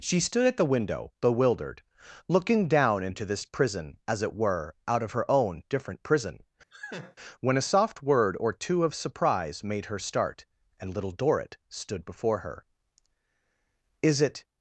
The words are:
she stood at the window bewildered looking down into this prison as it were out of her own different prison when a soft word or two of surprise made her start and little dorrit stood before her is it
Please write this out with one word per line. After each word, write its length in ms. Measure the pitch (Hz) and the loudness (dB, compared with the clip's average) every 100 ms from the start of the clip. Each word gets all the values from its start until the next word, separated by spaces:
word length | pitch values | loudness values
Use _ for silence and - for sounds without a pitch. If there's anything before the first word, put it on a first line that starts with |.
she 160 | - 180 | 0 0
stood 280 | - 240 254 | 2 2 2
at 100 | 254 | 4
the 160 | 160 | 2
window 400 | 127 95 71 57 _ | 4 2 -4 -6 _
bewildered 640 | 123 117 127 90 69 65 _ _ - - - | 2 4 4 2 -4 -10 _ _ -20 -20 2
looking 400 | 180 - 226 170 | 2 4 2 4
down 360 | 151 127 101 | 4 4 2
into 200 | 95 92 | -2 -6
this 220 | 101 - | -4 -4
prison 540 | - - 131 98 76 - - | -6 -2 0 0 -8 -12 -6
as 160 | 113 | -2
it 100 | 104 | -2
were 400 | 101 107 90 78 _ - | 0 0 0 -6 _ -2
out 160 | 120 | -2
of 80 | 110 | 0
her 200 | 117 - | -4 2
own 320 | 135 107 80 - | 2 2 -4 -4
different 340 | 135 - 90 | -6 -4 -12
prison 380 | - 151 98 62 _ _ _ - 831 - - - - - | 0 0 0 -12 _ _ _ -20 -14 -14 -14 -20 -20 -4
when 180 | 123 131 | 0 0
a 140 | - | 4
soft 320 | 196 220 - | 2 2 -2
word 340 | 139 135 104 90 | 2 2 2 0
or 140 | 113 | -4
two 300 | - - 180 | -4 -2 0
of 100 | 165 | 0
surprise 720 | - 143 - 165 101 80 87 | -2 -10 0 0 0 -4 -8
made 220 | 104 104 95 | -6 -6 -6
her 120 | 101 | -8
start 480 | - 131 90 - - _ _ _ | -4 -2 -2 -6 -20 _ _ _
and 140 | 95 | -8
little 220 | 92 95 90 | -6 -6 -2
dorrit 420 | 135 104 55 - _ | 0 0 -2 -16 _
stood 360 | - - 95 | -16 -10 -10
before 360 | 82 87 113 104 | -10 -4 -2 -2
her 260 | 87 - _ _ _ _ _ _ _ _ _ _ _ _ _ _ | -6 -14 _ _ _ _ _ _ _ _ _ _ _ _ _ _
is 180 | 156 139 | 2 4
it 240 | 139 - _ _ | 2 0 _ _